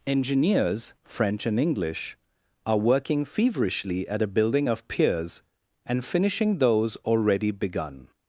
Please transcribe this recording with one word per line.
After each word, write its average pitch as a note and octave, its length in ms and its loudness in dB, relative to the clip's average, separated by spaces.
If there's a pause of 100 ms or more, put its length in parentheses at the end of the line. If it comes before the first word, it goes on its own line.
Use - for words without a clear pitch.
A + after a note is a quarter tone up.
Engineers, C3+ 840 0 (100)
French G#2 420 -2
and A2 140 0
English, A2 580 -2 (480)
are A2+ 120 2
working C3+ 480 2
feverishly A#2 840 0
at G#2+ 140 -2
a G#2+ 60 2
building A2+ 420 2
of A2+ 200 -2
piers F2 540 0 (440)
and B2 180 -2
finishing G3 540 0
those A2+ 400 2
already G#2+ 540 2
begun. E2 580 -6 (180)